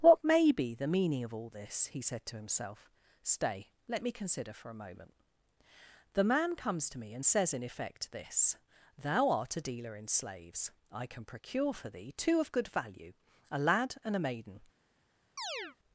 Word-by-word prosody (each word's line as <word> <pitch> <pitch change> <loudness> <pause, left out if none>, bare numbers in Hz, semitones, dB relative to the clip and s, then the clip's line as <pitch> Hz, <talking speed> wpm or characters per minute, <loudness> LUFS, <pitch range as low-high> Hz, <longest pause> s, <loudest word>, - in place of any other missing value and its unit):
"What 330 0 +10
may 320 0 +7
be 125 - -3
the 140 +4 -4
meaning 165 -6 +1
of 115 - -8
all 115 +1 -9
this?" 105 -1 -1
he 140 - -9
said 120 -1 -2
to - - -7
himself. 105 -1 -4 0.3
"Stay, 100 +2 0 0.2
let 230 -2 -3
me 245 0 -2
consider 180 - -1
for 115 - -14
a 110 -2 -12
moment. 105 - -16 1.0
The 195 - +4
man 305 - +3
comes 195 - -1
to - - -14
me 110 -3 -11
and 130 +3 -9
says 180 +3 +6
in 130 -3 -5
effect 125 0 -7
this: - - +4 0.4
'Thou 190 - +2
art 210 - 0
a - - -4
dealer 120 -5 -8
in 105 +1 -14
slaves; 85 -5 0 0.2
I 125 - -8
can 120 -2 -14
procure 260 - -3
for - - -11
thee - - -14
two 330 -1 +3
of 315 - -1
good 245 -3 -1
value, 90 -5 -6 0.4
a 145 - -2
lad 175 - +3
and 220 -3 -2
a 180 - -1
maiden. 110 -6 -6
140 Hz, 185 wpm, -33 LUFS, -, 1.0 s, What